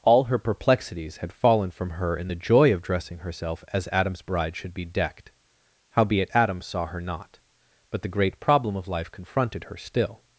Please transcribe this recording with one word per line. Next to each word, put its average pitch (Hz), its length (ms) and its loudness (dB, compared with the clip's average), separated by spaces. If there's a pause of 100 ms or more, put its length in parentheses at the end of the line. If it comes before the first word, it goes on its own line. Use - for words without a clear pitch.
All 120 220 6
her 117 140 0
perplexities 95 760 0
had 87 140 -8
fallen 110 380 2
from 90 220 -6
her 85 260 -2
in 90 120 -6
the 90 80 -4
joy 120 380 6
of 87 80 -2
dressing 87 380 -4
herself 82 540 -6
as 98 180 -2
Adam's 95 300 0
bride 82 340 -2
should 90 180 -12
be 90 120 -8
decked, 85 460 -4 (580)
howbeit 104 440 2
Adam 95 280 2
saw 87 240 -4
her 87 160 -8
not, - 380 -10 (500)
but 107 120 -6
the 90 120 -8
great 98 260 0
problem 120 380 2
of 90 100 -8
life 85 240 -4
confronted 110 540 -4
her 90 120 -14
still. - 440 -4 (160)